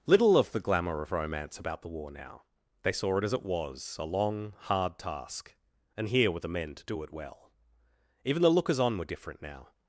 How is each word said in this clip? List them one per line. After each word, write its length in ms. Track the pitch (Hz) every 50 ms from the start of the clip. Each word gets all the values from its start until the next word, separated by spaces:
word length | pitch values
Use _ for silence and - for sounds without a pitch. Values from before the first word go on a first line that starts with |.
| _
Little 280 | - 175 220 240 214 190
of 160 | 151 120 -
the 80 | - 110
glamour 440 | - 101 95 87 87 87 80 76 76
of 80 | -
romance 480 | 95 82 78 78 76 76 76 76 - -
about 240 | 82 85 82 - -
the 40 |
war 220 | 85 82 80 73 73
now: 320 | 71 71 67 64 - - _ _ _ _ _ _ _ _
they 100 | - 95
saw 280 | 98 - - 98 95 98
it 40 | 104
as 100 | 104 123
it 100 | - -
was, 540 | 95 90 85 78 71 65 67 - - - -
a 40 | 80
long, 500 | 80 90 95 104 104 107 104 107 104 98 -
hard 360 | - - 101 95 92 90 85
task; 560 | - - 92 78 69 64 - - - - - _ _ _ _ _ _ _ _ _
and 140 | - 110 107
here 220 | 123 131 120 101
were 80 | 82 85
the 80 | -
men 260 | 85 87 87 80 76 71
to 100 | - -
do 180 | - 90 78 76
it 100 | 73 76
well. 380 | 78 73 67 - - - _ _ _ _ _ _ _ _ _ _ _ _ _ _ _ _
Even 160 | 127 143 170
the 80 | 175 165
lookers 300 | 165 180 170 - 147 127
on 180 | 123 120 110
were 80 | 92 82
different 380 | - 87 - - 80 73 -
now. 260 | 78 76 71 67 65 - _ _ _